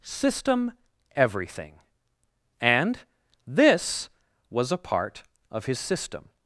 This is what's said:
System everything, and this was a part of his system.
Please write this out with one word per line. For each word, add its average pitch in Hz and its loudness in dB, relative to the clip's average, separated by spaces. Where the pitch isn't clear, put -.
System 247 -2
everything, 90 -2
and 127 4
this 220 2
was 123 0
a 180 0
part 98 -4
of 110 -8
his 131 -4
system. - -6